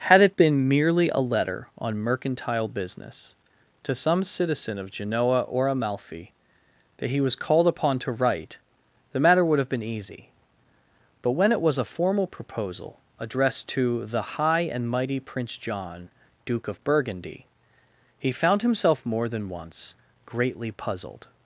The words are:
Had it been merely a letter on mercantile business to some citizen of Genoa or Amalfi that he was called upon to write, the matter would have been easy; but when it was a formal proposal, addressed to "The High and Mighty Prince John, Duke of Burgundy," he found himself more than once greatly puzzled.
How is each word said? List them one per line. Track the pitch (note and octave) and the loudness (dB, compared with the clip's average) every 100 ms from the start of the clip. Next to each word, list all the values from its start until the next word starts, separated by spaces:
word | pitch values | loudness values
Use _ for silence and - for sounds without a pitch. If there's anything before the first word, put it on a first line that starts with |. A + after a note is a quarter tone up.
Had | - F#3+ | 8 8
it | G3 | 8
been | - D#3+ C#3 C3 | 6 6 6 4
merely | C#3 D#3+ E3+ F3 | 4 4 2 2
a | - | 2
letter | B2+ A2 F#2 F#2+ - - | 2 0 0 -4 -10 -8
on | A#2 G#2+ | -4 -2
mercantile | A2 B2+ C#3 B2+ - A#2 A2 | -2 -2 -2 -4 -4 -4 -2
business | A2+ F#2 - - - - _ _ _ _ _ | -4 -6 -8 -12 -14 -18 _ _ _ _ _
to | - | -4
some | B2+ D#3 F3 | -2 2 0
citizen | F#3+ - E3+ D3+ - G2+ | 0 -2 -2 -2 -4 -6
of | G2 | -8
Genoa | - G#2 A2+ B2 B2+ | -8 -4 0 2 2
or | A2 B2+ C3+ | 0 -2 0
Amalfi | C3+ A2 G2+ - E2 E2 _ _ _ _ _ _ - | 0 -2 -6 -10 -14 -14 _ _ _ _ _ _ -8
that | A#2 | -4
he | C#3 | 0
was | C3+ | -2
called | - - D#3 E3+ | -2 2 4 4
upon | - D3 C3 | 2 0 0
to | C3 | -4
write, | A#2 B2+ F2+ D#2+ - _ _ _ _ _ | 0 0 0 -6 -18 _ _ _ _ _
the | C3 | 2
matter | D#3+ F3+ | 4 6
would | E3+ D3 | 4 2
have | C3 | 2
been | B2+ | -2
easy; | A2 A2+ G2+ - - _ _ _ _ _ _ _ _ _ | -4 -6 -8 -14 -20 _ _ _ _ _ _ _ _ _
but | B2 | -2
when | C#3 G3+ | 2 2
it | A#3 | 4
was | D#3+ C3+ | 2 0
a | |
formal | A#2 - F3+ G#3 | -4 -2 0 0
proposal, | F#3 - - - G2+ F2 - - _ _ | -2 -6 -10 -6 -6 -6 -12 -16 _ _
addressed | A2+ C3 C3+ - - | -6 0 0 0 -4
to | - B2 A#2+ A2 | -2 0 -2 -4
"The | A2+ - - | -4 -4 -2
High | D#3 E3 E3+ | 0 0 -2
and | B2 A#2+ | -4 -2
Mighty | B2 C3 C#3 | -2 -2 -4
Prince | - C3 A#2+ - | -6 -6 -6 -6
John, | - G#2 F#2 F2 F2 _ _ _ | -6 -6 -8 -12 -16 _ _ _
Duke | - A#2 - | -4 -4 -4
of | G2 | -6
Burgundy," | - D3+ A#2+ F#2 - - - _ _ _ _ _ _ _ | 2 2 2 -6 -8 -14 -18 _ _ _ _ _ _ _
he | C3 | -4
found | B2+ E3 G3+ | 0 2 2
himself | A#3+ A3 F3 D3+ | 2 2 2 2
more | A#2 A2+ A#2 | 0 -2 -2
than | A2+ G2+ | -4 -6
once | F2 E2+ - - - _ _ | -8 -10 -12 -14 -16 _ _
greatly | - A#2 B2+ F2+ A2+ | -10 -2 -2 -2 -10
puzzled. | G#2+ - F#2+ C2+ G#1+ - _ | -6 -6 -6 -8 -14 -20 _